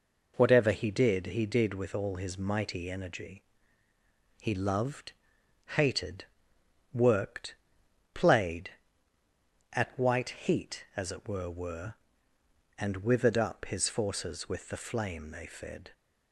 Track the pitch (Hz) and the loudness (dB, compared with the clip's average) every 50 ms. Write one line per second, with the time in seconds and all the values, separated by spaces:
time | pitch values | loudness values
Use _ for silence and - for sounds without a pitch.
0 | _ _ _ _ _ _ _ - 123 117 123 123 107 110 95 - - 107 98 - | _ _ _ _ _ _ _ 4 8 8 8 8 8 6 2 2 -2 -2 2 4
1 | 131 117 95 92 87 90 87 113 110 101 - 123 113 101 98 95 95 - - 107 | 4 4 4 0 -2 -4 -2 -2 -2 2 2 2 2 2 0 -4 -6 -6 -4 -4
2 | 101 101 95 90 95 92 87 95 95 98 101 107 104 - - 90 87 90 92 95 | -4 -4 -4 -4 -6 -6 -6 -4 -2 -2 0 0 -2 -4 -6 -8 -8 -6 -6 -8
3 | 95 87 - - 82 82 95 98 _ _ _ _ _ _ _ _ _ _ _ _ | -8 -10 -10 -12 -12 -14 -16 -20 _ _ _ _ _ _ _ _ _ _ _ _
4 | _ _ _ _ _ _ _ _ - 113 104 92 95 101 95 101 117 139 147 - | _ _ _ _ _ _ _ _ -4 -2 -2 0 0 2 2 2 0 -2 -4 -10
5 | - - - _ _ _ _ _ _ _ _ _ _ - - - 151 131 - - | -16 -20 -20 _ _ _ _ _ _ _ _ _ _ -2 2 2 2 4 2 -2
6 | 92 87 90 98 - _ _ _ _ _ _ _ _ _ _ _ _ _ - 117 | -6 -6 -12 -14 -18 _ _ _ _ _ _ _ _ _ _ _ _ _ 0 4
7 | 120 123 110 98 104 - _ - - - - _ _ _ _ _ _ _ _ _ | 6 6 6 4 0 -4 _ -14 -14 -14 -18 _ _ _ _ _ _ _ _ _
8 | _ _ _ - - 170 139 113 98 85 82 85 92 - - _ _ _ _ _ | _ _ _ 4 6 6 6 6 4 -2 -6 -8 -12 -14 -18 _ _ _ _ _
9 | _ _ _ _ _ _ _ _ _ _ _ _ _ _ - 123 117 - - - | _ _ _ _ _ _ _ _ _ _ _ _ _ _ -2 -2 -2 -2 -2 0
10 | 127 127 123 127 127 - - - - - 170 107 - _ - - - _ _ 104 | 2 2 2 2 -2 -6 -12 -6 0 0 0 0 0 _ -16 -16 -16 _ _ -6
11 | 95 87 92 92 _ - 101 92 90 87 85 90 87 87 82 82 87 104 - _ | -6 -6 -8 -10 _ -6 -6 -6 -6 -6 -6 -6 -6 -6 -6 -8 -10 -10 -12 _
12 | _ _ _ _ _ _ _ _ _ _ _ _ _ _ _ - 107 101 95 95 | _ _ _ _ _ _ _ _ _ _ _ _ _ _ _ -4 -4 -4 -4 -2
13 | 98 117 123 113 - 120 98 113 113 92 - - - - 110 92 - - - - | 2 2 2 4 4 4 4 4 0 -2 -4 -10 -8 -6 -4 -4 -4 -2 -2 -2
14 | 107 101 95 - - 87 82 - - - 92 - - - 101 - - - - 117 | -2 -2 -4 -4 -6 -8 -8 -10 -8 -8 -8 -8 -8 -10 -10 -10 -8 -6 -4 -4
15 | 107 98 85 80 78 78 78 82 82 80 - - - 78 80 82 87 - - _ | -4 -4 -6 -8 -10 -12 -12 -12 -14 -14 -14 -14 -12 -12 -12 -14 -16 -20 -20 _
16 | _ _ _ _ _ _ | _ _ _ _ _ _